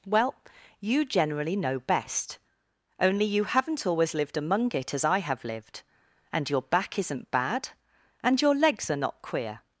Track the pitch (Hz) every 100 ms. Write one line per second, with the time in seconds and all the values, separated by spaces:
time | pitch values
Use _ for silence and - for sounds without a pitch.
0 | 196 214 254 - - - - _ 202 269
1 | 302 185 151 147 151 202 139 131 - 165
2 | - - - - _ _ _ _ _ -
3 | 185 202 214 208 202 262 294 311 196 165
4 | 165 156 147 151 151 208 240 143 - 139
5 | 151 190 156 131 117 113 - - _ _
6 | _ _ _ 156 139 139 - 180 202 -
7 | 180 139 - 127 131 240 - - _ _
8 | _ _ 247 262 294 277 311 214 - 143
9 | 135 - - 143 113 113 _ _